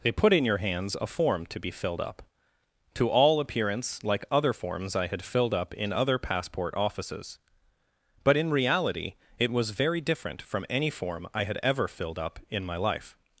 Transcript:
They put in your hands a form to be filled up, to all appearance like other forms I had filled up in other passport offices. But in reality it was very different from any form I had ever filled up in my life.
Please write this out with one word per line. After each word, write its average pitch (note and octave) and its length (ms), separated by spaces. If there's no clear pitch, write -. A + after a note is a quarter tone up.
They A#2 100
put G#3 220
in D#3 120
your G#2+ 120
hands F#2+ 420
a A2 80
form G#2 400
to - 120
be F2 120
filled F2 300
up, - 220
to A#2+ 140
all D3+ 300
appearance A2+ 640
like G#2 280
other C#3+ 220
forms F2+ 420
I F2+ 120
had F2+ 160
filled A#2+ 300
up F2+ 200
in G#2 200
other C3 240
passport F2+ 580
offices. - 640
But C#3 140
in D#3+ 140
reality B2+ 640
it A#2+ 120
was A#2 200
very D#3+ 300
different - 400
from - 280
any D3 200
form F2 440
I G#2+ 120
had G2+ 180
ever C3 240
filled E2 320
up E2 200
in G2+ 160
my F2 120
life. F#2+ 400